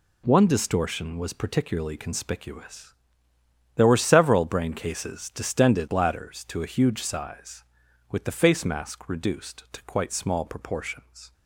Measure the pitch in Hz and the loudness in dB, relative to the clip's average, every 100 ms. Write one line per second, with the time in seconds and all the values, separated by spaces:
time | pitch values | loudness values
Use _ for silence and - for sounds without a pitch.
0 | _ _ 117 156 202 127 - 92 80 - | _ _ 4 6 6 4 0 -2 -2 -6
1 | 80 85 87 - - - - 87 78 76 | -8 -6 -8 -6 -4 -4 -2 -4 -4 -6
2 | - 85 - 87 - 71 - - - _ | -8 -8 -6 -8 -8 -14 -16 -20 -20 _
3 | _ _ _ _ _ _ _ - 113 120 | _ _ _ _ _ _ _ 4 6 6
4 | - 156 160 101 80 90 82 82 85 80 | 6 6 6 4 2 -2 -2 -6 -8 -8
5 | - - - - - - 127 95 78 92 | -10 -12 -14 -10 -4 4 4 4 0 0
6 | 87 - - - - 87 80 - 127 107 | 0 0 -12 -18 -10 -8 -4 0 0 0
7 | - 80 69 - - - _ _ _ _ | -8 -8 -10 -16 -18 -20 _ _ _ _
8 | _ 98 - - 170 165 92 76 76 - | _ -6 -6 4 4 4 -2 -6 -8 -14
9 | - 85 104 71 - - _ - - 101 | -8 -4 -2 -4 -10 -18 _ -18 -4 -4
10 | 90 - 98 85 78 - - 82 - - | -2 -4 -2 -2 -4 -10 -8 -8 -8 -14
11 | _ - - _ | _ -20 -20 _